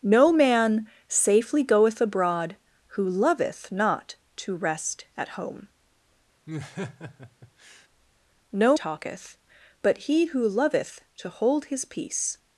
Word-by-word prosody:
No 240 +10 +7
man 230 -7 +4 0.2
safely 225 +8 +3
goeth 225 -2 +3
abroad 180 -4 -1 0.4
who 200 -2 -1
loveth 210 - -1
not 210 +2 -1 0.2
to 195 -3 -7
rest 160 -2 -4
at - - -8
home. - - -11 2.8
No 225 +8 +4
talketh 155 - -7 0.4
but - - +2
he 320 +3 +1
who 260 -8 -1
loveth 255 +9 -1 0.2
to - - -11
hold 275 +6 -1
his 270 -2 -5
peace. - - -4
220 Hz, 105 wpm, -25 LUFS, 195-275 Hz, 2.8 s, No